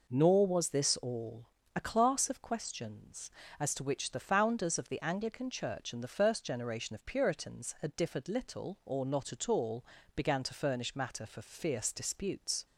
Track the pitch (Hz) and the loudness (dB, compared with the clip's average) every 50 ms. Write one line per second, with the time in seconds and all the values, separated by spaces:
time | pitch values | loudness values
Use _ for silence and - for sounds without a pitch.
0 | _ _ 123 131 156 175 190 196 202 185 180 175 160 - - 139 143 - - - | _ _ 4 8 8 10 10 8 6 6 4 2 2 2 0 2 2 2 0 0
1 | - 123 123 117 113 113 113 113 117 _ _ _ _ _ _ - - - - 220 | -2 -4 -4 -4 -6 -6 -10 -12 -16 _ _ _ _ _ _ -6 -6 2 4 6
2 | 233 254 277 262 - - 262 - - - 240 220 - - - - 117 107 104 104 | 6 6 6 4 0 0 -2 -8 -4 -6 -4 -4 -4 -8 -8 -8 -8 -8 -8 -12
3 | 101 - - - - - _ - - - - - 147 143 - - 139 139 135 - | -16 -16 -14 -14 -14 -14 _ -18 -18 -18 -6 -4 -2 -2 -2 -2 -2 -2 -2 -2
4 | - - - 127 - - 196 196 214 226 233 226 190 170 - - - - 131 - | -4 -6 -6 -6 0 2 4 4 6 4 2 0 0 0 0 -2 -2 -4 -6 -4
5 | - 156 175 202 220 226 - - 254 262 - - - 127 98 80 - - - 120 | -2 -2 -2 -2 -2 -4 -4 -6 -8 -6 -4 -4 -4 -4 -4 -6 -8 -8 -6 -6
6 | 120 127 - - 202 220 226 - - - - 120 120 120 113 113 - - 113 104 | -8 -6 2 4 4 4 4 2 -4 -4 -4 -4 -2 -4 -4 -4 -6 -8 -8 -10
7 | _ - - 262 277 208 156 - - 120 117 117 120 - - - - 151 _ - | _ -6 -2 2 2 2 0 -2 -8 -10 -10 -10 -10 -10 -8 -6 -6 -6 _ -2
8 | 170 - - 151 - - 208 254 254 - - 104 - 151 196 _ _ - 135 135 | -2 0 0 -6 -4 -2 -4 -4 -4 -6 -10 -8 -8 -8 -10 _ _ -4 -2 -2
9 | 131 135 143 139 127 - 127 - - - 226 175 120 110 113 123 - - - - | 0 0 0 -2 -2 -4 -8 -6 0 2 2 2 2 0 -4 -6 -8 -14 -20 -20
10 | - - _ - 139 156 143 135 131 - - - - 143 127 123 120 - - 139 | -20 -8 _ -2 0 2 2 2 0 -4 -4 0 2 2 2 2 -2 -4 -2 -4
11 | 131 117 - - 110 - - - - - - - - 165 127 110 - - - - | -4 -4 -4 -10 -12 -10 -12 -14 -14 -14 -10 -4 -2 0 0 0 -2 -4 -4 -4
12 | 107 - - - - 190 147 - _ - - - - _ _ | -6 -6 -4 -2 -4 -4 -4 -4 _ -4 -4 -4 -4 _ _